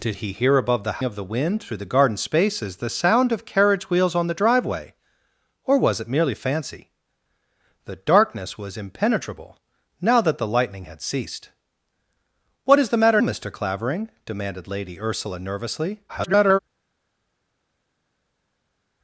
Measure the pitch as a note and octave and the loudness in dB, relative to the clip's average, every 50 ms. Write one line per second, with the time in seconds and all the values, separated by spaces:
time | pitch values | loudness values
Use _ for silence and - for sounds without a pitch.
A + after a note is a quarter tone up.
0 | - A2+ G2 - A2 G2+ F#2 - A#2+ C3+ C#3 C3+ G#2+ A#2 B2 A2+ G2 G#2+ G2 - | -4 -6 -6 -4 -6 -8 -4 0 2 2 2 2 2 2 0 0 0 -4 -4 -2
1 | C3 B2 G#2 G#2 G2 F#2 G#2+ A#2+ C#3+ E3+ G#3 G#3+ - - A2+ F2+ G2+ F2+ B2+ C3 | -4 -4 -4 -6 -8 -4 -4 -2 -2 -2 -2 -4 -4 -8 -8 -8 -6 0 4 4
2 | C#3 B2 G#2+ G2 - - - D#3+ F#3+ G#3+ - - A#2 G2 F#2 _ B2 A#2 - - | 4 4 2 -4 -4 0 0 2 2 2 -2 -4 -6 -8 -6 _ -6 -6 -4 0
3 | - F3 G#3 B3 B3+ A#3+ A#3+ G3 - - - G3 G3+ G#3 G3+ F#3 - - F3+ F3+ | 2 4 4 4 4 2 0 -4 -6 -2 2 2 4 4 2 0 0 0 2 2
4 | F#3 F3+ D3+ F3 E3+ E3+ E3 - G3+ A3+ B3 B3+ G3+ B2+ F#2 D#2+ D2+ D2+ _ _ | 2 2 2 0 0 0 -2 2 2 2 2 2 0 0 -4 -4 -6 -12 _ _
5 | _ _ _ _ _ _ _ _ _ _ _ _ _ - C#4 C4+ F3 A#2 G2+ G#2 | _ _ _ _ _ _ _ _ _ _ _ _ _ 2 4 4 4 4 2 0
6 | A2+ A2+ B2+ D3+ E3+ C#3+ - - - C3 C#3+ D#3+ D3 - - F#2+ - _ _ _ | -2 0 2 2 2 2 0 -2 -2 -2 -2 -2 -4 -6 -14 -16 -18 _ _ _
7 | _ _ _ _ _ _ _ _ _ _ _ _ _ _ _ _ _ - F#2+ F#2 | _ _ _ _ _ _ _ _ _ _ _ _ _ _ _ _ _ -12 -12 -6
8 | _ - D#3+ G3+ A3 - - G#2 F#2 - - - G2+ G2 F#2+ A2 G2+ G2 _ - | _ 4 6 6 6 4 -2 -10 -10 -10 -10 -10 -10 -10 -8 -8 -10 -10 _ -2
9 | G3+ A#3 B3 - - - F2+ D#2 E2 - - _ _ _ _ _ _ _ _ _ | 0 0 0 0 -4 -8 -10 -12 -14 -18 -20 _ _ _ _ _ _ _ _ _
10 | E3+ G#3 B3 A#3+ F#3+ F3 C#3+ - A#2 G#2 A2 A#2+ B2+ G2+ G2 G2 F#2 - D#2+ - | 0 4 4 4 4 2 0 0 -2 0 2 0 0 0 -4 -12 -12 -14 -14 -12
11 | - - - C3+ G#2 - - - - _ _ _ _ _ _ _ _ _ _ _ | -10 -6 -4 -4 -4 -6 -12 -16 -16 _ _ _ _ _ _ _ _ _ _ _
12 | _ _ _ _ _ _ _ _ _ _ _ _ _ - C#4 C#4 C4+ G#3+ - A3 | _ _ _ _ _ _ _ _ _ _ _ _ _ 4 6 6 6 2 2 4
13 | A3 A3+ A3 G#3+ A#3+ - G#2 - - G#2 - - G#2+ F#2+ F#2+ G2 A2 B2 D3+ G3 | 4 4 4 4 2 0 -2 -4 -8 -10 -6 -4 -2 -2 -2 -2 -2 -2 -2 -4
14 | A3 - _ _ _ - G#2 G2+ G2+ G2+ F#2 F#2 F2 F#2+ G2 G2+ G2+ F2 F2 E2 | -6 -8 _ _ _ -8 -6 -6 -4 -6 -6 -8 -8 -6 -6 -6 -6 -8 -10 -6
15 | G#2+ A2 G#2+ - - G#2 F#2 F2+ F#2 F#2+ G2 G2 A2+ A2+ - - D#3 F#3 G#3+ - | -6 -6 -6 -4 -6 -8 -8 -6 -6 -6 -6 -6 -6 -8 -6 -6 -6 -6 -6 -10
16 | _ _ - - G3 E3+ F#3+ G#3 G3+ G3 F#3+ F#3+ _ _ _ _ _ _ _ _ | _ _ -8 -8 -4 2 2 4 6 4 4 2 _ _ _ _ _ _ _ _
17 | _ _ _ _ _ _ _ _ _ _ _ _ _ _ _ _ _ _ _ _ | _ _ _ _ _ _ _ _ _ _ _ _ _ _ _ _ _ _ _ _
18 | _ _ _ _ _ _ _ _ _ _ _ _ _ _ _ _ _ _ _ _ | _ _ _ _ _ _ _ _ _ _ _ _ _ _ _ _ _ _ _ _